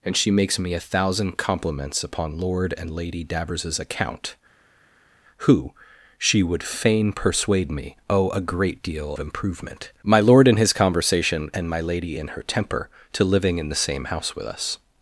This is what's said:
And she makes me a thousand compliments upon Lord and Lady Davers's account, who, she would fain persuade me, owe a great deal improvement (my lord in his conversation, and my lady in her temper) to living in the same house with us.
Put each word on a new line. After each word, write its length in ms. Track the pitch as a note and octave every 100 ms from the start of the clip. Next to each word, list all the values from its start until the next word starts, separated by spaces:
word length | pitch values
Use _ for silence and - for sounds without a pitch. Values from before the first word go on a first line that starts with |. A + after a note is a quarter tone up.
And 140 | F2+ F#2
she 140 | G#2+
makes 280 | G2+ G2 -
me 140 | F2+
a 60 | E2+
thousand 580 | - F#2+ F#2+ F#2 F#2+ -
compliments 640 | - F2+ F2 C#2+ C#2 -
upon 360 | - - D#2+ D2+
Lord 340 | F#2 F#2 F#2 -
and 160 | E2+
Lady 300 | D#2+ E2+ E2+
Davers's 560 | D#2+ E2+ E2+ E2+ E2+ -
account, 560 | - - - - - - _ _ _ _ _ _ _ _ _ _
who, 340 | - B2+ C2 _ - - _ _
she 260 | - G#2+
would 200 | F2 E2+
fain 500 | - - A2+ A2 G#2+
persuade 580 | - F#2+ - - G2 F2+
me, 260 | D2 - - -
owe 200 | G2+ F#2
a 100 | G#2
great 420 | F2 F2 F#2+ -
deal 340 | - D#2 D2 D2
improvement 720 | D2 - G2 E2+ C#2+ - - _
(my 160 | G#2 G#2+
lord 260 | G#2+ B2+ C3
in 120 | G#2+
his 160 | G#2+
conversation, 760 | - F#2+ E2+ - F2 - D#2+ D2+
and 160 | - E2+
my 100 | E2
lady 380 | E2 F2 E2+ D2+
in 100 | -
her 140 | -
temper) 480 | - - G2+ - - - _
to 100 | -
living 340 | F#2+ F#2+ F#2 E2+
in 120 | D#2
the 60 | D2+
same 300 | - C#2 C2+
house 300 | D#2 - -
with 100 | G#1
us. 320 | - - - _ _